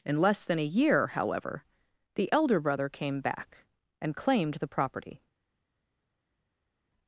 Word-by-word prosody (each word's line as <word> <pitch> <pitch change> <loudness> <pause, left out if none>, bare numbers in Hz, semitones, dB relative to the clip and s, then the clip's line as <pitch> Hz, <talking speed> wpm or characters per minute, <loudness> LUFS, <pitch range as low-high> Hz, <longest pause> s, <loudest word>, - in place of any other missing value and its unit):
In 145 +2 0
less 200 +4 +4
than 175 - 0
a 155 - 0
year, 250 - +4
however, - - -4 0.5
the - - -1
elder 290 - +4
brother 140 -2 -1
came 140 0 -5
back, - - -5 0.4
and 155 -1 -3
claimed 175 - +1
the 155 -1 -5
property. 135 -2 -4
155 Hz, 125 wpm, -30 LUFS, 145-205 Hz, 0.5 s, less